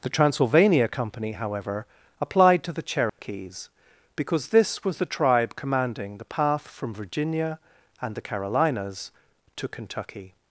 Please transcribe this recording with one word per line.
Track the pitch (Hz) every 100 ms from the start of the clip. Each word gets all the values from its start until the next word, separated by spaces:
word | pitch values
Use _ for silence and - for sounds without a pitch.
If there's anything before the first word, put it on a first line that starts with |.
The | 170
Transylvania | - 147 139 123 147 208 156 117
Company, | - 110 107 110
however, | 101 110 101 98 101 - _ _ _
applied | - 190 185 180
to | -
the | 156
Cherokees, | - - 117 _ - 101 95 92 - _ _ _ _
because | - 143 160 -
this | 226 214 -
was | 196 160
the |
tribe | 175 - 143 123 117
commanding | - 139 135 127 113 101 101
the |
path | - - 147 147 -
from | - 127
Virginia | 104 101 - 156 160 160 156 _ _ _ _
and | 117
the | 107
Carolinas | - 104 98 120 160 117 98 98 - _ _ _ _ -
to | 139
Kentucky. | - 104 - 98 104 95 _ _